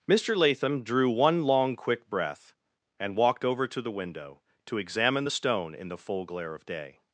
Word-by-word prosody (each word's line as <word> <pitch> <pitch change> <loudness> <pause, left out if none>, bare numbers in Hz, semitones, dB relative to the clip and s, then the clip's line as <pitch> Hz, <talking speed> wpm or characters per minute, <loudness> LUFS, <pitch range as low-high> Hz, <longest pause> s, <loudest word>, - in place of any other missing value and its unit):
Mister 215 +3 +4
Latham 140 -5 +3
drew 125 +3 +2
one 155 +8 +4
long 130 -2 +3
quick 120 +1 -3
breath, - - -4 0.5
and 100 0 -5
walked 120 +2 +3
over 130 +1 +1
to 130 - -6
the 115 -1 -6
window 85 -8 -10 0.2
to 115 - -5
examine 115 +8 +1
the 145 - -2
stone 90 - -1
in 90 - -12
the 90 -1 -9
full 95 +1 -6
glare 85 -2 -8
of 80 - -15
day. - - -10
120 Hz, 195 wpm, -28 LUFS, 95-135 Hz, 0.5 s, Mister